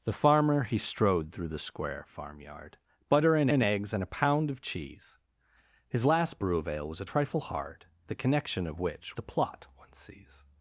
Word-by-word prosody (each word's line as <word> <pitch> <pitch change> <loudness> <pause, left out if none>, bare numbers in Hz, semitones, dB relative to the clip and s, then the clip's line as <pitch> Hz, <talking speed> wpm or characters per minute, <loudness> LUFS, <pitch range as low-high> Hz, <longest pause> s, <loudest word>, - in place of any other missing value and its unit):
The - - -2
farmer 150 -1 +5
he 110 -1 -1
strode 90 -9 +1
through 85 -3 -7
the 80 -1 -7
square - - -6
farmyard; 75 0 -14 0.3
(Butter 155 +3 +6
and 145 -3 +4
and 135 -3 +4
eggs 105 0 0
and 95 - -1
a 90 - -10
pound 145 +1 +2
of 135 -1 -9
cheese) 75 - -9 0.7
His 125 0 0
last 165 +3 +3
brew 90 -4 0
of 75 - -6
ale 75 0 -5
was 80 +4 -9
a 100 - -7
trifle 145 +5 -1
hard, 140 - -8 0.2
The - - -7
connection 130 - 0
of 80 +2 -9
which 90 - -5
the - - -8
plot - - -3
one - - -27
sees. 70 +1 -17
105 Hz, 190 wpm, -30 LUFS, -, 0.7 s, Butter